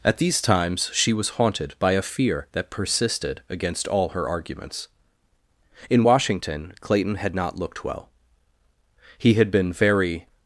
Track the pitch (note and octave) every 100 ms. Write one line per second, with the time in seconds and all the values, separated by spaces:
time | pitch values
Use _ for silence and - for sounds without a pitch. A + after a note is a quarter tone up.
0 | - - E3+ - - F#2 F2 F2+ - -
1 | - G#2+ G#2 - A2+ - C#2+ - F#2 F#2+
2 | - - B2+ D2 - F2+ - - F#2+ -
3 | A#2 - C#2 C2 _ F2+ F2 E2 - G2+
4 | F2+ F#2 E2 E2+ - - - - - _
5 | _ _ _ _ _ _ _ - - B2
6 | A#2 C3 - F#2 - D2+ E2 - - G#2
7 | F#2+ G2 G2 F2+ F2+ - E2+ - - -
8 | - _ _ _ _ _ _ _ _ _
9 | - - A#2+ A2 G#2+ G2 F2+ F2 G#2 G2+
10 | F2+ E2 - _